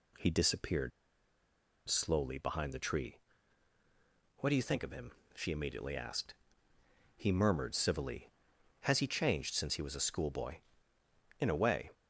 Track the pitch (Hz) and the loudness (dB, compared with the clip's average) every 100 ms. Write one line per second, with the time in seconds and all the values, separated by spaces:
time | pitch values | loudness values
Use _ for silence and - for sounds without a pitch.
0 | _ - - 82 82 - - 80 65 _ | _ 0 4 4 4 2 -2 -2 -2 _
1 | _ _ _ _ _ _ _ _ - - | _ _ _ _ _ _ _ _ -2 -2
2 | - 80 65 67 - 78 73 65 - 78 | 2 0 0 -4 -2 -2 -2 -4 -2 -2
3 | 64 - _ _ _ _ _ _ _ _ | -2 -10 _ _ _ _ _ _ _ _
4 | _ _ _ _ 139 139 - 127 - - | _ _ _ _ 2 2 0 -4 -4 -8
5 | 123 - _ - - 78 71 58 62 69 | -12 -16 _ -6 -4 -2 -2 -4 -6 -6
6 | 60 - - - _ _ _ _ _ _ | -6 -8 -10 -18 _ _ _ _ _ _
7 | - _ 104 92 104 80 64 - - 78 | -20 _ 0 4 4 4 0 0 0 0
8 | 67 58 - _ _ _ _ _ - 139 | -4 -6 -12 _ _ _ _ _ 0 2
9 | 135 - 156 78 - - 73 - 71 69 | 2 2 2 2 0 -4 -4 -4 -4 -2
10 | - - 76 - 62 - _ _ _ _ | -2 0 0 -2 -6 -8 _ _ _ _
11 | _ _ _ - 139 151 120 82 - - | _ _ _ -2 0 4 2 2 -4 -18